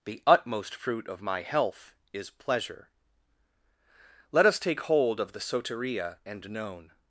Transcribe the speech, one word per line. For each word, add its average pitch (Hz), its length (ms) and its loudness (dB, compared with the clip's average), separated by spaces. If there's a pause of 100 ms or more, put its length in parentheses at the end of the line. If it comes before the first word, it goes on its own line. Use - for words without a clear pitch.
The - 200 -8
utmost 120 480 4
fruit 117 340 -6
of 92 140 -10
my 95 220 -4
health - 500 -2 (180)
is 98 200 -10
pleasure; - 580 -6 (1400)
let 175 160 8
us 196 100 6
take 160 220 -2
hold 127 400 2
of 101 140 -4
the 104 60 -12
soteria 117 880 -4
and 101 240 -12
known. 98 420 -10 (180)